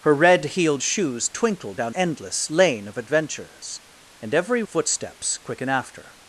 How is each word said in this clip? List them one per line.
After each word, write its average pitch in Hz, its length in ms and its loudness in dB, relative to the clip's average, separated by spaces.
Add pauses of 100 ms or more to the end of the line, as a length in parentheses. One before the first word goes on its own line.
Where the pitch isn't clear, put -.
Her 151 140 6
red 165 300 6
heeled 151 360 0
shoes 131 480 -2
twinkle 180 460 -4
down 117 200 -4
endless 123 560 -4
lane 151 380 2
of 104 100 -10
adventures, 127 840 -4 (400)
and 110 120 -6
every 220 320 0
footsteps - 720 -4
quicken 127 300 -8
after. 127 440 -4 (160)